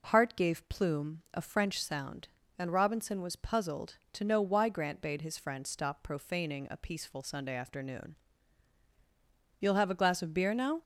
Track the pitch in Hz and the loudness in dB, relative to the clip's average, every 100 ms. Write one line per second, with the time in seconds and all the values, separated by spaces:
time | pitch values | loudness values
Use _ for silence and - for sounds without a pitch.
0 | - 220 233 - 175 165 _ - 185 151 | 8 6 6 4 0 0 _ 0 0 0
1 | 151 160 _ - - 214 202 - - 147 | -4 -8 _ -8 -2 0 0 -2 -4 -4
2 | 135 - - _ _ - 175 185 208 226 | -6 -10 -16 _ _ -8 0 2 4 2
3 | - 202 175 - - 226 175 147 - - | -4 -4 -6 -8 -2 0 0 -6 -8 -14
4 | _ - 208 214 196 202 220 190 147 143 | _ -6 2 2 4 4 4 2 -4 -2
5 | 156 147 160 - - 135 139 - 143 147 | -4 -4 -6 -6 -6 -6 -8 -4 -4 -4
6 | - 143 - 175 160 143 139 - - 165 | -6 -8 -2 -2 -2 -4 -8 -10 -8 -8
7 | - 135 - 143 135 127 123 143 135 127 | -8 -10 -6 -6 -4 -4 -6 -6 -6 -8
8 | - 156 _ _ _ _ _ _ _ _ | -10 -16 _ _ _ _ _ _ _ _
9 | _ _ _ _ _ _ 202 196 196 190 | _ _ _ _ _ _ 2 4 4 4
10 | 185 180 175 160 190 226 262 330 | 4 2 -2 0 2 2 0 -2